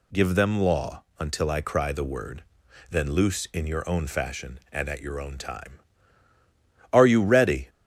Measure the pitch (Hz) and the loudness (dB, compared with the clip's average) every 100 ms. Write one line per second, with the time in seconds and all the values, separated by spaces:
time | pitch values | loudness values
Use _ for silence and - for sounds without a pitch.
0 | _ 98 92 90 101 104 95 78 78 76 | _ 0 2 4 2 2 2 0 -4 -12
1 | _ _ 76 - 76 76 - 82 71 71 | _ _ -8 -2 -2 -2 -2 -4 -2 -4
2 | 69 65 53 64 - _ _ - - 85 | -6 -6 -10 -14 -20 _ _ -20 -6 -4
3 | 71 76 101 - - 90 78 78 - 87 | 0 2 2 0 -6 -6 -4 -4 -2 -4
4 | 73 - 67 62 69 64 _ 73 71 73 | -2 -6 -6 -10 -14 -16 _ -8 -6 -8
5 | 69 71 71 69 - 57 - 67 _ _ | -8 -8 -10 -10 -12 -12 -14 -20 _ _
6 | _ _ _ _ _ _ _ _ _ 120 | _ _ _ _ _ _ _ _ _ 6
7 | 127 117 98 127 107 67 - _ | 8 6 6 4 4 0 -6 _